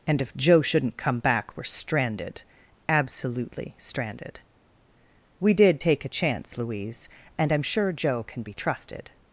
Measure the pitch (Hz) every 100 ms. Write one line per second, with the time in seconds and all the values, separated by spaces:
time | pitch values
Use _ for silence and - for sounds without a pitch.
0 | - 147 127 - 139 165 143 156 131 -
1 | - 120 131 117 - - 117 - - 156
2 | 123 107 87 - - _ _ _ - 156
3 | 131 - 131 120 120 - - - - -
4 | 113 110 - - _ _ _ _ _ _
5 | _ _ _ _ 202 196 202 156 170 147
6 | - - 165 107 - - 117 107 101 113
7 | - - - - 156 147 139 220 196 156
8 | 151 120 110 - 104 101 165 131 - -
9 | - _ _